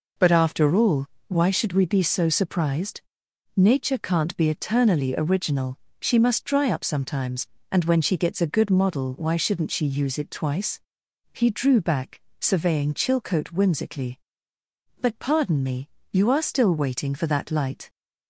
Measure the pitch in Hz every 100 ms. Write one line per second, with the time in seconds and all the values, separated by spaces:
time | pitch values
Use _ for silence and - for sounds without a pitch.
0 | _ _ 175 170 165 - 151 180 233 143
1 | 139 - _ 170 175 185 190 185 180 202
2 | 175 - 165 - 185 180 151 139 196 -
3 | _ _ _ _ _ - 190 277 - 262
4 | - 175 156 - 156 156 - 233 220 160
5 | 135 - 156 185 - 139 131 127 - _
6 | - 233 240 233 - 277 285 175 - 143
7 | 135 139 127 127 - - _ 185 160 170
8 | - 180 170 - 156 220 214 185 190 139
9 | 131 127 160 170 - 175 156 - 147 135
10 | 139 139 147 - 151 151 208 - _ _
11 | _ _ _ - 240 214 269 247 170 139
12 | 131 - _ _ - 175 175 156 143 147
13 | - 262 - 165 147 170 196 156 - 143
14 | 123 123 _ _ _ _ _ _ _ _
15 | 247 - - 311 202 147 131 127 139 -
16 | _ 190 208 285 - - 214 151 139 127
17 | 139 139 151 147 - 156 131 - - _
18 | _ _